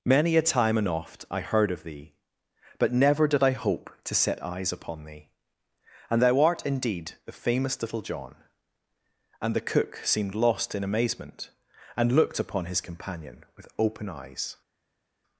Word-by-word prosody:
Many 150 +6 +5
a 160 - +7
time 120 -9 +3
and 105 - +1
oft 80 -2 -5
I - - -3
heard 110 -1 +2
of 90 -3 -5
thee, 75 -2 -12 0.6
but - - +2
never 145 +4 +5
did 145 -2 +3
I 135 - +6
hope 125 -5 -3
to - - -2
set - - +3
eyes 90 +1 -3
upon 80 -3 -9
thee. 75 0 -16 0.8
And 115 +1 +2
thou 125 +2 +5
art 165 +2 +4
indeed 120 - -2
the - - -12
famous 130 +2 -1
Little 115 -1 -4
John!" - - -8 1.1
And - - -1
the - - -2
Cook - - 0
seemed 105 -1 +1
lost 120 0 +2
in 100 -1 -3
amazement, 115 +4 -2 0.5
and 120 +2 +3
looked 160 - +4
upon 95 -3 -2
his 90 +1 0
companion 85 -2 -10
with - - -18
open 110 -1 -1
eyes. 95 - -7
110 Hz, 165 wpm, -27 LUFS, 90-130 Hz, 1.1 s, a